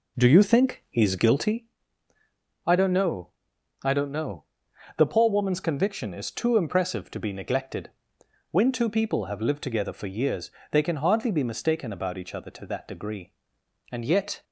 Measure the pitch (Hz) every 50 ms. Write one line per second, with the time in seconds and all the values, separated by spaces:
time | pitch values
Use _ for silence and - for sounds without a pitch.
0 | _ _ _ 120 120 123 135 190 202 - - 247 262 254 - - _ _ _ 117
1 | 110 98 95 92 - - 135 143 - 208 220 240 _ _ _ _ _ _ _ _
2 | _ _ _ _ _ _ _ _ _ _ _ _ _ - 175 175 190 185 180 180
3 | - 269 120 90 87 _ _ _ _ _ _ _ _ _ _ _ - 135 139 143
4 | 143 143 139 151 156 123 92 80 _ _ _ _ _ _ _ _ - - - -
5 | 156 - - 226 233 226 196 202 202 190 185 - - 170 147 139 175 214 - -
6 | 135 101 90 95 101 - - - - 240 240 214 170 147 - 185 180 - - 107
7 | 90 - - 107 90 104 95 98 95 - 127 135 - - - 98 87 - _ _
8 | _ _ _ _ _ _ _ _ _ _ - 185 233 262 254 - 233 220 - 220
9 | 220 214 - 120 95 90 107 95 110 123 147 143 - 131 110 107 98 98 87 -
10 | - 98 95 107 131 139 107 90 92 - _ - - _ - 151 151 - 165 139
11 | 143 170 208 226 233 240 185 156 131 117 113 - - 160 160 160 - 117 101 87
12 | 95 92 90 92 92 - - 95 - 92 - - 101 95 107 92 - - 98 87
13 | 104 104 107 101 90 _ _ _ _ _ _ _ _ _ _ _ _ _ - 120
14 | 117 120 165 202 190 - - - _ _